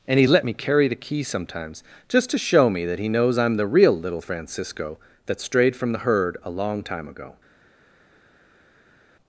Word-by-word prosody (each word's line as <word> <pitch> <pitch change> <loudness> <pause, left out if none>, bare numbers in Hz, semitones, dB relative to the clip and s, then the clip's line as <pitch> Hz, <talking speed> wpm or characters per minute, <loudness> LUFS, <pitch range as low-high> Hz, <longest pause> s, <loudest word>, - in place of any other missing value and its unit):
And 130 0 +3
he 130 - +7
let 130 - +5
me 115 -3 -4
carry 145 +5 +2
the 120 - -4
key 145 -1 -6
sometimes 85 - -8 0.2
just 255 0 +2
to 285 - 0
show 155 - +5
me 85 -3 -4
that 90 +2 -4
he 105 - -4
knows 120 +2 +1
I'm 115 -2 +2
the 105 -1 0
real 100 - +6
little 85 0 -7
Francisco 80 -2 -8 0.3
that - - -5
strayed 125 0 +2
from 125 -2 -3
the 110 - -4
herd 100 -8 0
a 90 - -10
long 105 +3 -5
time 80 -5 -9
ago." - - -17
110 Hz, 185 wpm, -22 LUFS, 90-130 Hz, 0.3 s, he